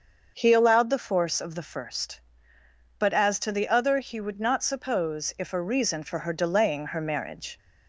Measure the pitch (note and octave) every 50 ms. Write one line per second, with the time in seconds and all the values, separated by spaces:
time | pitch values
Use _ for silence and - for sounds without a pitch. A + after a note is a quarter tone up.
0 | _ _ _ _ _ _ _ - - A#3 A3+ A#3 A#3 A3+ A3 A#3 A#3+ A#3 C#4 C4
1 | - - G3 F3+ F3 D#3+ - - E3 E3+ D#3+ E3+ D#3 - - D3 B2 - - -
2 | - - - - _ _ _ - _ _ _ - _ _ _ _ _ _ _ _
3 | G#3+ G3+ - G#3+ G#3 G3+ G3 - - A3 G3+ G3+ G#3 - G#3+ A#3+ A#3+ C#4 C#4 C#4
4 | B3+ - - A3 G3+ G#3 G3+ G3+ G#3+ A3+ C4 B3+ - - C4+ C4 - C4 B3 F#3+
5 | E3+ D#3+ D3+ D#3 D#3 - - - E3+ - - F3+ F3 F3+ B3+ C4+ A#3+ G3 E3+ D#3
6 | D#3+ - - D#3+ D#3 E3+ E3 D#3+ F3 E3+ F3 G#3 A3+ F3+ D3 C#3+ D3+ D3+ - E3
7 | D#3 D#3 D3+ C3+ - - D#2 - - - - _ _ _ _ _ _